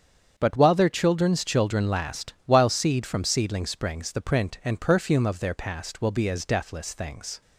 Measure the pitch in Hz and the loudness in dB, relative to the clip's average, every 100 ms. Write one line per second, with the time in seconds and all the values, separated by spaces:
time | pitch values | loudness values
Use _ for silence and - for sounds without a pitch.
0 | _ _ _ _ 117 120 147 180 180 - | _ _ _ _ -2 6 6 6 2 4
1 | 170 170 175 180 - 131 107 107 101 92 | 2 2 2 0 0 0 2 2 0 -2
2 | 78 - - _ - 127 123 - 165 131 | -4 -10 -14 _ 4 4 6 2 0 -2
3 | - 107 90 - 107 98 87 - 95 80 | -2 -4 -2 -2 -2 -4 -6 -6 -6 -6
4 | 85 - - 135 95 - 127 110 - 180 | -8 -8 -2 0 0 -6 -6 -4 2 0
5 | - 143 117 90 95 87 - 82 - - | 2 2 2 -2 -6 -6 -8 -8 -12 -4
6 | 113 104 104 90 - 107 - 80 - - | -2 0 -2 -4 -2 -4 -4 -12 -12 -10
7 | 82 67 - - _ | -10 -10 -14 -16 _